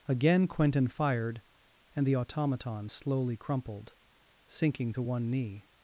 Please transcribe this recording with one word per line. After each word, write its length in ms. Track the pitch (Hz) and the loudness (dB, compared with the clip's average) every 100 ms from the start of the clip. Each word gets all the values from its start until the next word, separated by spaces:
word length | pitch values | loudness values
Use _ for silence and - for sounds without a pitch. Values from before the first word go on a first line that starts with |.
| - | -2
Again 400 | 127 147 180 185 | 2 4 4 4
Quentin 400 | - 147 135 127 | 4 4 4 0
fired, 540 | - 147 123 113 117 _ _ _ _ _ | 0 0 0 -2 -6 _ _ _ _ _
and 100 | - 135 | 0 2
the 80 | |
Automaton 760 | 131 120 156 147 127 123 107 107 | 2 0 -2 0 -2 -4 -6 -8
slowly 480 | - 139 135 123 | -6 -2 0 0
crumpled, 600 | 117 - 135 120 104 107 _ _ _ _ _ _ | -4 -4 -4 -4 -12 -14 _ _ _ _ _ _
sinking 460 | - 156 - 120 | -2 0 0 -4
to 100 | 113 | -2
one 300 | 120 123 117 | -4 -2 -2
knee. 360 | 131 113 101 _ _ | -2 -4 -8 _ _